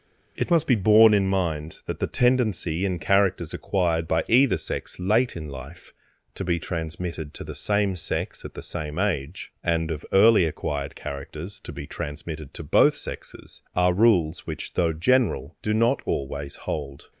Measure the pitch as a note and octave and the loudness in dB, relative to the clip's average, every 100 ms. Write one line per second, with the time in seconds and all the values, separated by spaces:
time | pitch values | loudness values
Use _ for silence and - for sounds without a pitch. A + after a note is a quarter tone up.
0 | _ _ _ - A#2+ E3+ - A2+ G2 G#2+ | _ _ _ -6 0 0 2 2 6 8
1 | A2 G#2 F#2+ F#2+ F2 D2+ D#2 - - D#2+ | 8 6 2 2 0 -2 -8 -10 -8 -4
2 | F2+ - B2 B2+ A2+ - - D#2+ F#2+ F2 | -4 2 2 4 0 -2 -4 -2 -2 -2
3 | - G2 G2 - E2 F2+ - G2 F2 E2 | 2 4 4 0 -8 -8 -2 0 2 0
4 | E2 D#2+ - A#2+ C3+ F#2 - C#2+ - - | 0 -2 2 2 2 0 -2 -6 -6 -6
5 | F2+ A2 B2+ F2+ D2+ C2+ C2 F2 - _ | 0 0 0 -6 -8 -8 -10 -14 -18 _
6 | _ _ _ - F2+ E2+ - E2+ D#2+ - | _ _ _ -8 -2 -2 -2 -4 -4 -4
7 | F2+ - D2+ - D#2 D2 - G#2 G2+ F#2 | -6 -4 -8 -8 -8 -6 -2 0 0 -2
8 | - D#2+ F#2 - - - - E2+ D2+ D2+ | -2 -4 -4 -8 -10 -8 -6 -6 -4 -2
9 | G2+ D2 C#2+ - - _ F2 E2 E2 D2+ | -2 -2 -6 -12 -14 _ -2 0 0 -4
10 | - G2 A2 A2+ E2 - E2 C#2+ C#2+ - | 0 4 6 6 2 -2 -4 -4 -6 -8
11 | D2 C#2 C#2 D2+ F#2 - - D2 C#2+ - | -8 -8 -8 -8 -8 -8 -8 -8 -8 -6
12 | D2 D2 - D#2 D2 - D2+ G2+ C#3+ - | -6 -6 -6 -6 -8 -8 0 4 4 2
13 | - B1+ - - - - _ F#2 F2+ F2+ | -8 -8 -12 -14 -14 -16 _ 0 2 6
14 | A#2 F#2+ D#2 - - D2+ - - E2+ D#2+ | 6 6 0 -6 -6 -6 -4 0 0 0
15 | B2 C3 G#2 C#2+ C#2 _ G#2 G#2+ A2+ C#3 | 2 4 2 -4 -8 _ -2 2 2 0
16 | - D#2 C#2 C#2+ C#2+ - - E2 C#2 D2 | -2 -2 -2 -6 -6 -6 -4 -2 -4 -12
17 | - _ | -18 _